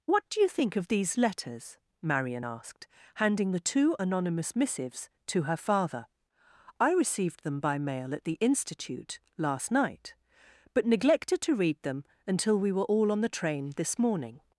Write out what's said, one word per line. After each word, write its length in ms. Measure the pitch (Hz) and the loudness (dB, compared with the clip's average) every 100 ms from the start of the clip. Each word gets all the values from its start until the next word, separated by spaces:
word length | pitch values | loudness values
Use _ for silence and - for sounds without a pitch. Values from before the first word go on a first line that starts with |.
"What 180 | - 403 _ | 2 0 _
do 120 | 427 | 2
you 80 | 392 | 2
think 260 | - 240 | 2 0
of 120 | 202 175 | -2 0
these 300 | 214 190 - | 0 0 2
letters?" 600 | 240 - - 117 - - _ _ | 0 0 -10 -12 -14 -20 _ _
Marion 440 | 160 139 127 123 | 0 0 0 -4
asked, 440 | 123 117 - - - _ - - | -6 -8 -14 -20 -20 _ -20 0
handing 360 | 214 208 190 | 0 2 0
the 80 | 180 | 0
two 360 | - 277 294 330 | 0 2 2 2
anonymous 560 | 185 185 180 165 160 233 | 0 0 0 -2 -2 -2
missives 540 | 269 - 127 - - _ - | -2 -2 -8 -10 -16 _ -4
to 160 | 185 | -2
her 140 | 147 165 | 0 -2
father. 500 | - 202 170 120 - _ _ _ _ _ - _ | 0 0 0 -6 -12 _ _ _ _ _ -20 _
"I 120 | 262 | 2
received 520 | 359 - - 180 - | 4 2 0 -2 -2
them 160 | 156 143 | -6 -2
by 180 | 151 143 | -2 -2
mail 360 | 143 131 131 | -2 -4 -6
at 100 | 143 | -6
the 140 | - 160 | -6 0
Institute 800 | 233 277 - - - 123 - - _ - | 2 2 -2 -10 -10 -10 -10 -16 _ -4
last 320 | 156 135 - | -2 -2 0
night, 460 | 254 214 - - - _ _ - - _ | 0 0 -4 -20 -20 _ _ -20 -20 _
but 120 | 254 220 | 0 2
neglected 560 | 220 262 320 - 370 | 4 4 4 2 -2
to 140 | - 247 | 0 2
read 260 | 170 151 | 2 0
them 240 | 143 135 - _ - | -4 -6 -8 _ -2
until 320 | 185 220 208 | 0 2 2
we 140 | 202 | 2
were 120 | 190 | 0
all 280 | - 214 208 | 2 2 4
on 100 | 208 | 2
the 80 | 226 | -2
train 420 | - 165 147 139 143 | -2 -2 -2 -6 -4
this 240 | 165 - | -4 0
morning." 400 | 240 196 117 123 _ | 0 0 -4 -12 _